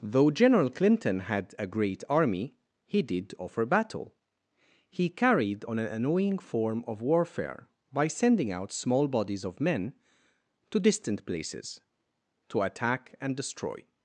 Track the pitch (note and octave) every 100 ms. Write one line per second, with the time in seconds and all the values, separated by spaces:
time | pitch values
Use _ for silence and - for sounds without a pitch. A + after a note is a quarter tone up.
0 | G#2 B2+ D3+ D3+ B3 A#3 C3 - G3 A3
1 | - F#2 F#2 G#2 F#2 - G2+ G#2+ G#2 F#2+
2 | - D3 D3 F#2 C3+ _ _ _ _ G3+
3 | C#3 F2+ G2 - F2+ - A#2 F#3+ A3+ E2+
4 | - _ _ _ _ _ _ _ _ -
5 | F3 - B3 G3+ G#2 G2+ A#2 A2+ A2+ A2
6 | B2+ F3+ G3 F#3+ - A2+ A2 A2+ A#2 G#2+
7 | A#2+ E3 E3 - D2 B1+ - _ _ C#3
8 | D#3 - A#3+ A3+ A#2 F2+ G2 - B2+ B2+
9 | D3 B2+ G#2 G2 F#2+ F2+ D#3 C3+ F#2 -
10 | _ _ _ _ _ _ _ G#3+ G3+ G3
11 | - G2+ - E2+ D2+ A#1+ - - _ _
12 | _ _ _ _ _ A2 F#2+ - A#2+ B2+
13 | - - C3+ C3 C3+ - F2 G1+ _ _